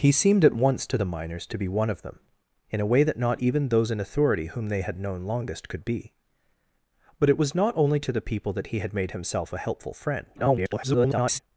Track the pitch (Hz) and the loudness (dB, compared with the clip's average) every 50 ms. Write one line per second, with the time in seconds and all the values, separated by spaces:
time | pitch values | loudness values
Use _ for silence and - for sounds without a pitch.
0 | - 143 143 - - 196 202 202 160 143 - 113 123 135 131 - - - - 107 | 6 4 4 6 4 4 6 6 6 6 6 6 2 2 2 0 -4 -4 -2 0
1 | 101 90 87 80 82 82 85 85 - _ - 98 101 90 95 104 110 113 98 - | 0 -2 -2 -6 -6 -6 -8 -8 -8 _ -6 -4 -4 -2 0 0 0 0 -2 -6
2 | - - - - _ _ _ _ _ _ _ _ _ _ - 104 104 104 120 135 | -8 -16 -16 -16 _ _ _ _ _ _ _ _ _ _ -4 -2 0 2 4 4
3 | 151 156 - - 123 120 120 - 123 123 127 147 143 123 117 113 117 110 113 104 | 4 2 0 -2 -2 -2 0 0 0 0 0 0 0 2 2 2 2 2 -2 -4
4 | 98 - - 147 147 135 107 87 80 - - 123 110 104 104 98 92 92 87 92 | -4 -4 0 0 2 2 2 0 -4 -6 -6 -6 -4 -2 -4 -2 -4 -4 -6 -6
5 | 98 101 92 90 90 98 113 123 120 117 85 - - - - 82 - - 120 104 | -6 -6 -6 -6 -6 -6 -4 -4 -6 -6 -10 -10 -10 -12 -12 -8 -6 -4 -6 -6
6 | - - _ _ _ _ _ _ _ _ _ _ _ _ _ _ _ _ _ _ | -6 -12 _ _ _ _ _ _ _ _ _ _ _ _ _ _ _ _ _ _
7 | _ _ _ _ 147 139 139 - 156 139 - 175 196 226 226 160 151 143 147 147 | _ _ _ _ 4 4 4 4 2 0 2 0 0 2 2 2 2 2 2 0
8 | - - 120 113 - - 113 101 - 104 92 101 92 - - 104 92 101 101 101 | 0 -2 -2 -2 -2 -2 -4 -2 -2 -4 -4 -4 -4 -4 -4 -4 -4 -4 -2 -4
9 | 95 90 - 98 85 - - 95 85 - - 92 - 117 - _ - - - - | -4 -4 -6 -8 -8 -4 -4 -4 -4 -4 -8 -6 -6 -6 -6 _ -8 -14 -14 -8
10 | - 147 143 98 - _ _ - - 135 135 107 92 - - - - 127 139 123 | -6 -6 -6 -6 -8 _ _ -2 0 0 2 2 0 -4 -4 -6 -2 0 2 2
11 | 120 135 139 - 123 120 - - _ _ _ | 2 2 2 0 0 0 -2 -4 _ _ _